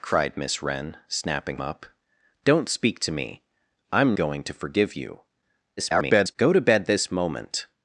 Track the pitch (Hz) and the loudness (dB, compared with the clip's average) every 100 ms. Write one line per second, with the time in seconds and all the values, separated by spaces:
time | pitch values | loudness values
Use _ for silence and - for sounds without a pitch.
0 | - 85 71 73 69 - 73 69 78 - | 2 0 0 -4 -6 -4 -4 -6 -8 -12
1 | _ - 85 71 - 69 69 - - _ | _ -6 -4 -4 -4 -6 -8 -8 -16 _
2 | _ _ _ _ 139 160 123 - 120 - | _ _ _ _ 2 2 0 -2 -2 -2
3 | - 78 58 - _ _ _ _ _ 107 | -4 -4 -6 -10 _ _ _ _ _ 2
4 | 135 98 76 73 69 73 76 98 101 - | 2 2 0 -2 -8 -10 -2 0 0 -2
5 | 64 - _ _ _ _ _ - - - | -12 -14 _ _ _ _ _ -10 -2 0
6 | 135 107 95 - 127 185 120 110 95 104 | 4 4 4 2 2 4 4 4 4 0
7 | - 90 87 64 50 - - _ | 0 -2 -2 -2 -8 -10 -12 _